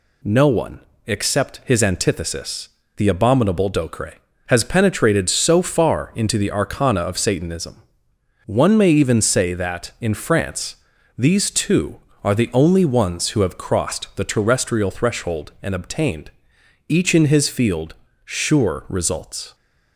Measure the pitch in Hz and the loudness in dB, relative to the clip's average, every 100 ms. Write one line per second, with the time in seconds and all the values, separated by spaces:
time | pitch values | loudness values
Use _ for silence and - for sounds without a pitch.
0 | _ _ 104 113 147 101 64 - _ _ | _ _ 0 2 4 2 -4 -12 _ _
1 | - 104 - 143 127 - - 117 101 90 | -8 -4 -2 -2 -4 -8 0 2 2 2
2 | - - 82 69 - - - _ _ - | -2 -2 -6 -8 -10 -12 -14 _ _ 0
3 | 104 87 113 131 101 90 98 92 80 - | 0 4 4 4 2 0 -2 -2 -6 -10
4 | 78 - _ _ - 123 - 180 196 - | -14 -14 _ _ 0 0 2 2 2 4
5 | 117 101 92 - - 170 180 - 160 85 | 2 2 0 -2 2 2 2 0 2 0
6 | 71 - 110 110 101 101 101 - 139 98 | -4 -4 -2 0 -2 -2 -4 -2 0 0
7 | 85 92 117 90 85 82 - - _ _ | -2 -4 -2 -2 -6 -10 -12 -16 _ _
8 | _ _ _ _ - 101 170 220 190 151 | _ _ _ _ -4 2 4 4 4 4
9 | 127 117 - 120 90 90 90 87 - _ | 4 2 2 0 0 -2 -6 -6 -14 _
10 | 117 104 - 165 65 - - - _ _ | -6 -4 0 -2 -2 -8 -12 -14 _ _
11 | _ - 127 196 - - - 165 76 - | _ 0 2 2 0 -4 0 0 0 -12
12 | _ _ 101 101 120 123 156 190 170 123 | _ _ -2 0 0 4 4 4 2 2
13 | 92 87 - 107 92 - - 110 76 - | 0 -2 -4 0 -2 -2 -2 -2 -2 -8
14 | - - 98 - 104 131 - 113 98 - | -10 -8 -4 -2 0 0 0 -2 -2 -2
15 | 120 - - 80 - _ 98 92 - - | -4 -4 -6 -8 -10 _ -8 -8 -8 -4
16 | 151 78 - _ _ _ _ _ - 156 | -4 -4 -14 _ _ _ _ _ -2 0
17 | 175 165 151 151 143 - 117 82 80 - | 4 4 4 4 2 0 0 -2 -8 -16
18 | _ _ - - - 156 101 71 - 95 | _ _ -12 -8 0 2 2 -2 -6 -4
19 | 85 80 - - - _ _ _ _ | -4 -4 -8 -14 -14 _ _ _ _